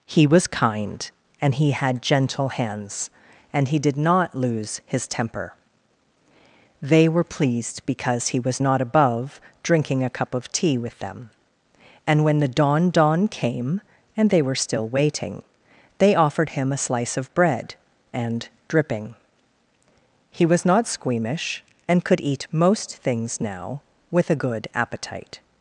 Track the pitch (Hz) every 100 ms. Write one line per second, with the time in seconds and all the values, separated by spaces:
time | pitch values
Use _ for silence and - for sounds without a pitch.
0 | _ 175 147 170 - - 120 107 101 -
1 | - _ _ _ 147 127 151 131 135 123
2 | - 143 131 - 135 - 117 104 101 -
3 | - _ _ - _ 147 131 156 143 139
4 | 156 185 175 131 127 113 107 - _ 131
5 | - - 117 104 87 - _ _ _ _
6 | _ _ _ _ _ _ _ _ 139 160
7 | 165 165 165 - 139 120 - - - 127
8 | - 120 - 131 127 123 135 131 123 156
9 | 135 117 135 - - _ - 165 - 135
10 | 127 - - 127 - - 175 127 117 -
11 | 98 98 117 _ _ _ _ _ - _
12 | - 151 151 151 143 127 143 147 180 170
13 | 151 160 214 - 120 127 123 190 _ _
14 | _ - 214 185 131 131 - 117 110 131
15 | 151 - 95 98 _ _ _ _ _ _
16 | 196 165 147 - 151 - 135 139 - 123
17 | 120 - 131 - 175 117 - - _ _
18 | _ 127 117 117 - _ _ 160 147 110
19 | 110 123 _ _ _ _ _ _ _ _
20 | _ _ _ - 170 175 185 196 233 -
21 | 139 117 113 165 - - _ _ - 175
22 | - 185 139 135 - 156 175 214 - -
23 | 139 117 113 - 110 92 90 139 _ _
24 | _ 175 - 147 131 110 - - 120 -
25 | - 95 - - _ _